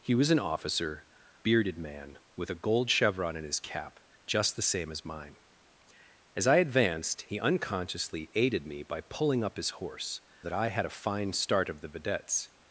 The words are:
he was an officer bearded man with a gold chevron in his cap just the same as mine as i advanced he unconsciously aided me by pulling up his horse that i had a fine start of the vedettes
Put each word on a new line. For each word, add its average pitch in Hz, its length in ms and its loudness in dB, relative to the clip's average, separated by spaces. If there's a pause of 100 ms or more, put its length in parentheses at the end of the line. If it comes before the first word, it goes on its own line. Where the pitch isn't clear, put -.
he 123 120 2
was 143 160 4
an 160 80 6
officer 80 680 -2 (360)
bearded 107 340 4
man 71 420 -10 (180)
with 90 120 -4
a - 40 -2
gold 113 360 0
chevron 92 460 2
in 80 80 -6
his 73 160 -4
cap - 400 -10 (260)
just - 300 0
the 113 60 -4
same 85 280 -2
as 78 140 -10
mine 76 320 -10 (1000)
as 95 140 2
i 139 80 8
advanced 117 680 4
he - 160 -6
unconsciously 92 960 -2
aided 107 320 2
me 73 160 -8
by 78 200 -6
pulling 135 420 0
up 98 140 -4
his 87 120 -4
horse - 520 -8 (180)
that 85 120 -6
i 107 160 0
had 92 180 0
a - 20 -6
fine 101 440 -2
start 95 360 2
of 76 140 -8
the 80 60 -10
vedettes 82 600 -4 (220)